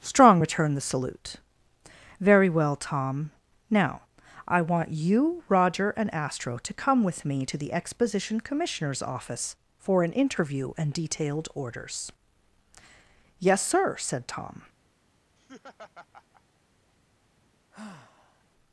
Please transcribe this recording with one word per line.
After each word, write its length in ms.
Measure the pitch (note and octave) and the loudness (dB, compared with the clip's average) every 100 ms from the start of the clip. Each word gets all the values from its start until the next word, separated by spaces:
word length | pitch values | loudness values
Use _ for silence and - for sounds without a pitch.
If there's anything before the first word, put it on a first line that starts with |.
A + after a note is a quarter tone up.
Strong 400 | - - B3 F3+ | 0 8 10 10
returned 380 | D#3 - D#3 C#3 | 2 0 0 0
the 40 | |
salute. 540 | - C3 B2+ - - - _ _ _ _ - - - - | -2 -4 -4 -8 -18 -18 _ _ _ _ -20 -20 -20 0
"Very 280 | F#3+ G3+ F#3+ | 6 6 6
well, 280 | D#3+ D3 C#3+ | 2 0 -2
Tom. 560 | - C#3+ C3+ C#3 D3+ _ _ _ _ | -4 -4 -4 -4 -8 _ _ _ _
Now, 340 | G#3+ D#3+ - _ _ - - - | 2 2 -4 _ _ -20 -20 -2
I 160 | F3 | 0
want 300 | E3 E3+ D#3+ | 2 0 0
you, 520 | D#3 E3 G#3+ D#4 F4 - | -2 2 2 2 -2 2
Roger, 420 | G3 F3+ F3 G3+ | 4 4 2 -4
and 240 | - G#3+ | -2 -4
Astro 440 | D#3+ C#3+ - C3 A#2+ | -4 -6 -8 -8 -8
to 160 | - | -10
come 280 | - - C4 | -4 0 2
with 240 | F#3+ - D3 | 2 -2 -4
me 200 | C#3 | -4
to 140 | C3 D3 | -4 -6
the 140 | D3 | -4
exposition 680 | E3+ - - A#3 G3 - A3 | -6 -6 -2 -2 -2 -4 -6
commissioner's 600 | - D4 F4 - D3+ C3 | -4 -6 -6 -4 -6 -4
office 540 | - B2+ - A#2 - - _ _ | -6 -8 -10 -10 -10 -12 _ _
for 240 | - F#3+ | 0 2
an 80 | E3+ | 2
interview 600 | - C#4 - D3+ C#3 C3 - | 0 0 0 -2 -2 -6 -4
and 160 | D3+ | -4
detailed 560 | D#3 D#3 - D3+ D3 D#3+ - | -2 -6 -4 -4 -4 -6 -8
orders." 560 | B2 - - - - _ _ _ _ _ _ - - - _ _ _ _ | -8 -10 -12 -12 -14 _ _ _ _ _ _ -20 -20 -20 _ _ _ _
"Yes, 260 | F3+ F#3+ - | 2 2 2
sir," 300 | F4+ F#4+ - | 0 0 -4
said 300 | - C3 A#2+ | -6 -6 -8
Tom. 360 | - - - - _ _ _ _ _ _ _ _ B3+ C#4 - G#3 - - - _ _ _ _ _ _ _ _ _ _ _ _ _ _ _ - G#3+ D#3+ A#2 _ _ _ _ _ _ | -12 -12 -16 -20 _ _ _ _ _ _ _ _ -20 -20 -20 -20 -20 -20 -20 _ _ _ _ _ _ _ _ _ _ _ _ _ _ _ -20 -20 -20 -20 _ _ _ _ _ _